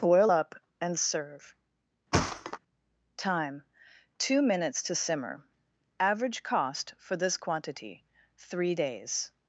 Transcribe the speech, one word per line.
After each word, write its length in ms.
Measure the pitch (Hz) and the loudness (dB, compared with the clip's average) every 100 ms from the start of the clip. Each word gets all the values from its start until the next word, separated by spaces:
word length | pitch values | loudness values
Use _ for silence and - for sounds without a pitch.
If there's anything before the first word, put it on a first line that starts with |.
Boil 320 | 175 180 214 | 6 6 8
up 240 | 170 156 - _ _ | 4 2 -10 _ _
and 140 | 175 170 | -4 -2
serve. 560 | - 165 147 147 - _ _ _ _ _ _ - - - - - _ _ _ _ _ - | -2 -2 -6 -14 -20 _ _ _ _ _ _ 0 0 -8 -12 -14 _ _ _ _ _ -6
Time. 480 | 196 175 147 143 _ _ - - _ _ | -2 0 -2 -6 _ _ -20 -20 _ _
Two 220 | - 269 | 2 4
minutes 440 | 277 185 160 - | 4 2 0 -2
to 100 | - | -4
simmer. 500 | 170 - 156 120 - _ _ _ _ _ _ | -2 0 -2 -4 -10 _ _ _ _ _ _
Average 460 | 190 214 254 - | 0 2 -2 -4
cost 500 | - 214 135 143 - - | -2 0 0 -4 -12 -14
for 200 | - 180 | -6 -2
this 200 | 180 - | -2 -2
quantity, 680 | - 156 156 135 107 85 _ _ _ _ | -4 -4 -6 -12 -14 -18 _ _ _ _
three 400 | - 180 180 170 | -8 -2 0 0
days. 560 | 143 110 117 - - _ | -2 -4 -6 -6 -6 _